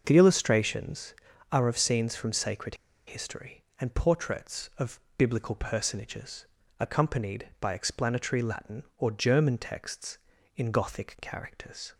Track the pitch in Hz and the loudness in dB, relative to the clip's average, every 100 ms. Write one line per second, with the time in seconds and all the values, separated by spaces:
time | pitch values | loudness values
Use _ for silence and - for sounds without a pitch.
0 | - 151 185 - - 110 107 110 - - | 8 10 10 8 2 2 2 -4 -8 -12
1 | - - - - _ 139 120 120 - 117 | -14 -20 -20 -20 _ 2 2 2 2 2
2 | 113 - 113 107 - 101 - - _ _ | 0 -2 -4 -2 -4 -4 -8 -12 _ _
3 | - - - - - - _ _ 127 - | -16 -12 -10 -12 -16 -20 _ _ -2 2
4 | 170 165 - 98 - - - - 127 - | 4 2 0 -6 -6 -12 -12 -6 -6 -6
5 | _ - 123 117 - 110 - 110 - 101 | _ 0 2 2 -4 -6 -2 -2 -2 -6
6 | 110 110 - - - _ _ _ 117 - | -10 -14 -14 -16 -18 _ _ _ -2 0
7 | 156 127 104 104 - - 101 92 - - | 0 0 -4 -8 -12 -6 -4 -4 -6 -2
8 | 120 120 - 127 117 104 - 107 - _ | -2 -2 -2 -2 -2 -6 -10 -14 -14 _
9 | 123 104 123 135 151 117 - - - - | -2 0 4 4 4 0 -4 -10 -10 -12
10 | - - _ _ _ - 117 113 - - | -14 -16 _ _ _ -6 0 0 -2 -8
11 | - - - - - - - - - | -12 -14 -12 -10 -12 -16 -18 -14 -16